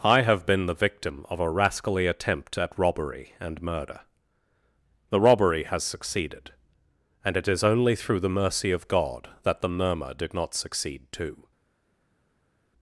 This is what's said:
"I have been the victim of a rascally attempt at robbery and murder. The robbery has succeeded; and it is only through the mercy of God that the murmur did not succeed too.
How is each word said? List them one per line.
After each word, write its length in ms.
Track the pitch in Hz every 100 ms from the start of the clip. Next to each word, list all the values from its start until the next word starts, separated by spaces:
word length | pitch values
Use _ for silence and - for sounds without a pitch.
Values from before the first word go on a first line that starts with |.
"I 200 | 104 127
have 240 | 117 101 85
been 180 | 95
the 80 | 90
victim 540 | 82 104 - - 69 -
of 100 | 87
a 100 | 85
rascally 580 | 85 101 - - 92 90
attempt 500 | - - 80 - -
at 200 | 87 -
robbery 560 | 90 85 73 67 - -
and 220 | 87 78
murder. 400 | 85 82 69 - - _ _ _ _ _ _ _ _ _ _
The 80 | 101
robbery 460 | 113 117 95 80
has 180 | 78 87
succeeded; 720 | - - - 104 76 - - _ _ _ _ _ _ _
and 140 | 101 92
it 100 | 95
is 160 | 90
only 320 | 107 113 123
through 260 | 113 - 98
the 80 | 95
mercy 420 | 95 95 - 101
of 160 | 90 -
God 420 | 95 71 60 - -
that 180 | - 85
the 80 | 92
murmur 460 | 90 92 82 65
did 180 | 67 80
not 220 | 92 80
succeed 480 | - - - 80 67 65
too. 340 | - 82 - _ _ _ _ _ _ _ _ _ _ _ _ _ _